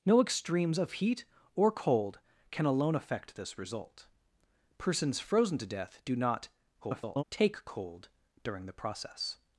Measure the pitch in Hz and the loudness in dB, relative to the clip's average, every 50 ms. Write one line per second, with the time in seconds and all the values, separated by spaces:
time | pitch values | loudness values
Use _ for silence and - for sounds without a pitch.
0 | _ 190 220 247 247 - - - - - 170 175 175 165 160 175 170 - - - | _ 8 8 8 6 4 0 -4 -2 0 0 2 2 2 2 0 0 -2 -2 -2
1 | 190 226 240 - - _ _ _ _ _ _ - 202 220 214 - - 160 127 110 | 0 0 0 -2 -8 _ _ _ _ _ _ 4 4 4 4 2 2 4 4 4
2 | 104 101 - - _ _ _ _ _ _ - - 156 143 135 135 143 156 160 139 | 2 -2 -8 -14 _ _ _ _ _ _ -2 0 2 2 4 2 2 2 0 0
3 | - - 127 104 - - - - 95 - - - 95 90 113 107 87 - _ - | -2 -4 -6 -6 -6 -12 -12 -10 -10 -10 -8 -10 -8 -6 -6 -8 -8 -12 _ -20
4 | - _ _ _ _ _ _ _ _ _ _ _ _ _ _ _ - 190 165 - | -20 _ _ _ _ _ _ _ _ _ _ _ _ _ _ _ -2 -2 0 2
5 | 160 143 127 - - - 196 220 240 202 165 127 113 98 104 98 92 - - - | 0 0 -2 -2 -2 2 4 4 4 4 0 -4 -4 -4 -6 -6 -6 -8 -12 -12
6 | _ - 127 120 123 120 117 - - - _ _ _ _ _ _ - 110 117 - | _ -4 -2 0 0 0 0 -2 -6 -16 _ _ _ _ _ _ -6 -6 -6 -4
7 | - 107 - 139 147 _ - - 214 208 208 - _ - - 110 95 87 85 90 | -6 -4 -4 -4 -4 _ 0 2 2 2 2 -4 _ -10 -8 -8 -8 -8 -10 -16
8 | - - _ _ _ _ _ _ _ 117 101 92 92 92 - - - 110 104 - | -20 -20 _ _ _ _ _ _ _ -8 -8 -8 -10 -12 -12 -8 -8 -8 -6 -6
9 | - - - - - - - _ _ _ _ | -12 -14 -10 -8 -8 -8 -8 _ _ _ _